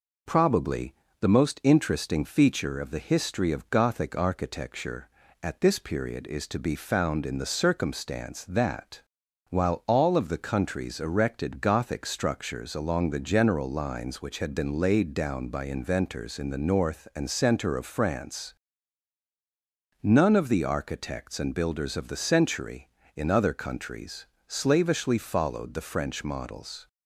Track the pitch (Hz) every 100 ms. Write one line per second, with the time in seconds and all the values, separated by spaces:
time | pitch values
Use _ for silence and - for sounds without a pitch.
0 | _ _ - 160 165 104 71 62 62 _
1 | _ _ 92 113 143 - 135 151 - 80
2 | - 82 71 - 139 - 73 69 69 76
3 | - 160 - - 87 71 - 117 117 -
4 | 73 - 90 87 73 - 65 - - 62
5 | - _ _ _ 85 - 190 196 - 71
6 | 62 60 - 76 - 73 80 73 - 101
7 | 85 78 69 67 67 - 175 - 71 67
8 | - 62 60 - - 92 117 64 - -
9 | _ _ _ _ _ 90 90 85 - 120
10 | 165 180 82 80 - 104 87 71 62 -
11 | 80 95 113 - 69 67 104 107 120 -
12 | - - 87 69 - 60 60 78 76 85
13 | 85 71 67 107 113 80 65 73 71 60
14 | 62 - 71 - 80 69 71 73 92 107
15 | 85 73 76 67 62 67 69 67 - 92
16 | 92 65 57 - 69 69 78 98 82 80
17 | - 76 69 - 123 113 98 65 - -
18 | 104 65 67 - - _ _ _ _ _
19 | _ _ _ _ _ _ _ _ _ _
20 | 104 120 190 214 139 101 67 71 - 80
21 | - 62 - - 71 65 85 78 69 90
22 | - - - 165 165 - 58 64 _ _
23 | _ - 76 104 98 - 67 64 - 60
24 | - - - _ _ - 135 156 175 156
25 | - 117 - 87 76 58 58 69 - 92
26 | 69 - 73 69 62 52 - - - _